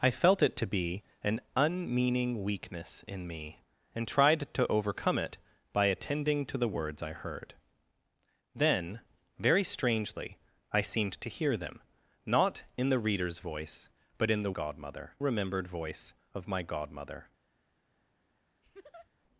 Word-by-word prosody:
I 130 Hz, -, +8 dB
felt 185 Hz, +9 st, +5 dB
it -, -, +5 dB
to 120 Hz, -2 st, +1 dB
be 95 Hz, -1 st, -2 dB, 0.2 s
an 110 Hz, +4 st, +1 dB
unmeaning 125 Hz, -, +2 dB
weakness 95 Hz, -4 st, -5 dB
in 95 Hz, -4 st, -7 dB
me 80 Hz, -2 st, -9 dB, 0.3 s
and 115 Hz, 0 st, -3 dB
tried 145 Hz, +4 st, +5 dB
to 125 Hz, -, +4 dB
overcome 105 Hz, -1 st, +1 dB
it -, -, -4 dB, 0.4 s
by 100 Hz, 0 st, +5 dB
attending 145 Hz, +8 st, +1 dB
to -, -, -3 dB
the 120 Hz, -2 st, +2 dB
words 75 Hz, -7 st, -4 dB
I -, -, -5 dB
heard. -, -, -9 dB, 1.0 s
Then, 95 Hz, +5 st, +2 dB, 0.4 s
very 195 Hz, +4 st, +5 dB
strangely, 115 Hz, -, -1 dB, 0.3 s
I -, -, +6 dB
seemed 100 Hz, -5 st, -1 dB
to -, -, -4 dB
hear -, -, +1 dB
them, -, -, -8 dB, 0.4 s
not -, -, +3 dB
in 130 Hz, +2 st, +2 dB
the 130 Hz, -2 st, +4 dB
reader's 95 Hz, -6 st, 0 dB
voice, 80 Hz, -2 st, -7 dB, 0.3 s
but 110 Hz, 0 st, +3 dB
in 105 Hz, -1 st, +3 dB
the 100 Hz, -1 st, -1 dB
godmother 75 Hz, -5 st, -7 dB
remembered 100 Hz, -9 st, 0 dB
voice 80 Hz, -3 st, -6 dB, 0.2 s
of 95 Hz, -3 st, -8 dB
my 95 Hz, -3 st, -1 dB
godmother. 75 Hz, -3 st, -7 dB
105 Hz, 135 wpm, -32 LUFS, 90-125 Hz, 1.0 s, I